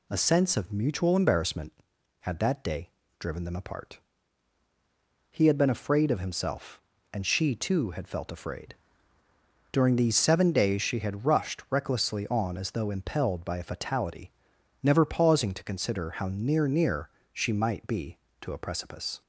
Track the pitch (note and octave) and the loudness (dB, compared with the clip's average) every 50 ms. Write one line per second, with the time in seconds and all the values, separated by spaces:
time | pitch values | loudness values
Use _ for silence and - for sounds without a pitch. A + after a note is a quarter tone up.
0 | _ _ G2+ G2 - - D#3+ F3 F#3 F3+ - - F2+ - G#2 G2+ A2 C3+ - - | _ _ -4 -2 2 4 4 4 4 2 0 -2 -2 -2 -4 -2 -2 -2 0 0
1 | E3+ E3+ F3+ F#3+ F#3+ C#3+ F#2+ E2+ D#2+ - - D#2+ D2+ - _ _ _ _ _ _ | 2 2 4 4 4 4 4 2 0 -2 -4 -6 -8 -8 _ _ _ _ _ _
2 | _ _ _ _ - F#2 E2+ E2+ A2 A#2 C#3+ - _ - D#2 D2 F#2 _ _ _ | _ _ _ _ -6 -6 -2 0 0 0 0 -2 _ -4 -4 -4 -6 _ _ _
3 | _ _ _ _ - E2+ D2+ F2 F2 E2+ F2 F2+ - - - - - _ - _ | _ _ _ _ -6 -6 -4 -4 -4 -4 -6 -6 -8 -8 -10 -10 -12 _ -20 _
4 | _ _ _ _ _ _ _ _ _ _ _ _ _ _ _ _ _ _ _ _ | _ _ _ _ _ _ _ _ _ _ _ _ _ _ _ _ _ _ _ _
5 | _ _ _ _ _ _ _ - D#3+ D#3 C#3+ C#3 C#3+ C3+ A#2+ - - - C#3+ D3+ | _ _ _ _ _ _ _ 4 4 6 6 6 4 2 2 -2 -2 0 2 2
6 | D#3 C#3+ B2 F#2 F#2 F#2 F2+ - - D#2+ - - - - - - _ _ _ _ | 4 2 0 -2 -2 -4 -4 -4 -4 -4 -6 -6 -12 -18 -20 -20 _ _ _ _
7 | _ _ - G2+ F#2+ - - - D#3+ D3 A#2 - - - F#3+ F3 B2 F#2 D#2+ F#2 | _ _ -8 -6 -4 -2 0 0 0 0 0 -4 -2 -2 -2 0 0 -2 -4 -8
8 | F#2+ - - E2 C#2+ - E2+ - - E2 C2 - - - - _ _ _ _ _ | -8 -6 -6 -6 -6 -6 -12 -8 -8 -8 -8 -8 -12 -16 -20 _ _ _ _ _
9 | _ _ _ _ _ _ _ _ _ _ _ _ _ _ - C3+ B2+ B2+ B2 A#2+ | _ _ _ _ _ _ _ _ _ _ _ _ _ _ 2 4 4 6 6 4
10 | A#2+ A#2 A2 - - - D#3+ E3 F#3 F3 D#3 B2+ G#2 G2 G2 G2+ - - - A2+ | 4 2 2 2 4 4 4 6 4 4 6 4 4 4 4 0 0 -2 -2 -2
11 | A2 G#2+ G2 G2+ A2+ C#3+ D#3 - - - - - - _ C3 C#3 C#3 - C3 A#2 | -2 -4 -6 -2 0 2 2 2 0 -4 -12 -12 -6 _ -2 -2 0 0 -2 -2
12 | - - - G#2 G2+ - B2 A#2 G2 F2+ F2+ F#2+ F#2+ - - A#2 A2+ G#2 G2+ F#2+ | -2 -2 -4 -4 -4 -2 -2 -2 -2 -2 -4 -6 -6 -4 -4 -2 -2 -2 -4 -4
13 | - - - D3+ C3+ G#2+ F#2 E2+ E2+ - F2+ F2+ E2+ - F#2 - - - C3+ C3 | -6 -4 -2 0 0 0 0 -2 -4 -6 -6 -6 -4 -8 -8 -8 -6 -4 -2 -2
14 | G2+ E2+ - - - - _ _ _ _ _ _ _ _ _ _ - C#3 C#3+ D#3+ | -2 -4 -6 -10 -16 -18 _ _ _ _ _ _ _ _ _ _ 2 4 4 4
15 | D#3 - - - E3 E3 D#3+ D3+ - G2+ F#2 - - - G2 F#2 - - G#2+ G2 | 4 2 2 2 4 4 4 4 2 -2 -4 -6 -6 -8 -6 -4 -4 -4 -2 -2
16 | E2+ D#2+ - - G2 F#2 F#2+ G2 A2 C3+ D3+ D#3+ D3+ C#3 C3+ E3 E3+ B2 D#2+ D2 | -4 -4 -4 -4 -4 -4 -2 -2 -2 0 2 2 2 2 2 2 2 2 0 -2
17 | D#2 _ _ _ _ _ _ - - - G#2+ G#2 A2 A#2 G#2 - - - A#2+ F#2+ | -4 _ _ _ _ _ _ -4 -2 -2 0 2 2 0 0 -2 -4 -4 -4 -4
18 | C#2+ E2+ - _ _ _ _ _ - - D2+ - - - D#2+ - - - - - | -4 -6 -12 _ _ _ _ _ -8 -8 -8 -6 -6 -6 -6 -6 -8 -10 -14 -10
19 | - - - - _ | -10 -10 -10 -10 _